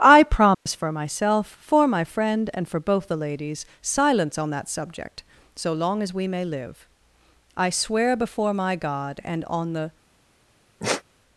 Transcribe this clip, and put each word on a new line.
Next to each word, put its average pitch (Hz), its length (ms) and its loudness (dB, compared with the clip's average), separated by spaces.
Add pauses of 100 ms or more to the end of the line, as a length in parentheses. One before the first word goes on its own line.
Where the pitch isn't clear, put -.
"I 294 220 10
promise 208 500 2
for 160 180 -6
myself, 202 680 -2
for 302 260 4
my 190 160 0
friend, 220 520 -2
and 180 120 -4
for 165 120 -4
both 196 320 0
the 165 80 -2
ladies, 151 500 -8 (140)
silence 240 580 0
on 151 120 -4
that 143 180 -8
subject, - 560 -12 (320)
so 170 160 -4
long 175 280 -2
as 185 120 -4
we 190 160 -4
may 180 160 -4
live. 139 420 -10 (720)
I 185 120 0
swear 226 460 0
before 220 380 -2
my 185 240 -2
God, 139 480 -6
and 165 220 -4
on 165 260 -4
the 160 180 -4 (1500)